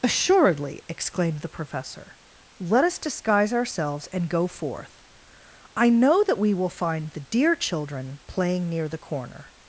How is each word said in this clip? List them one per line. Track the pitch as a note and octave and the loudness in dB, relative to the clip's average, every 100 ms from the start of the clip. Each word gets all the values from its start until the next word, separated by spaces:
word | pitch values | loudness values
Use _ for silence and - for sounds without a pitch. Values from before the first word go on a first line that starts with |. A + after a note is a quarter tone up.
"Assuredly!" | B3 - - F#4+ A#3+ D3 C#3+ - - | 2 0 4 6 6 2 -6 -10 -12
exclaimed | - - - E3+ D3+ | -8 -6 -2 -2 -2
the | D#3 | -8
Professor. | - D3+ C#3 - - - - - - - - | -10 -8 -8 -8 -16 -18 -20 -20 -20 -20 -10
"Let | F3 A3+ | 0 2
us | F4 - | 2 0
disguise | D#4 - - G3+ G#3 | -8 -4 0 2 2
ourselves | A#3+ B3 - D3 D3 - | 0 -2 -2 -4 -4 -6
and | F#3+ E3+ | -4 -2
go | E3+ F3+ | 0 -2
forth. | - D3 G2+ - - - - - - - - - | -4 -6 -6 -12 -20 -20 -20 -20 -20 -20 -20 -12
I | - A#3+ | 2 4
know | A#3 C4 F4+ | 6 6 4
that | G4+ - | 4 2
we | G#3 | 2
will | F#3+ F#3 | 2 -2
find | - E3+ D#3+ D#3 | -2 -2 -2 -6
the | D3+ | -10
dear | C#3 A3+ D#4 | -4 2 2
children | E4+ - E3 C#3+ C#3+ C3 C#3+ - | 2 -2 -4 -4 -6 -8 -12 -6
playing | - F3+ F3+ F3 | -2 0 0 -2
near | E3 D#3 | -2 -4
the | D#3 | -6
corner." | - C#3+ A#2+ - - - | -6 -6 -6 -14 -18 -20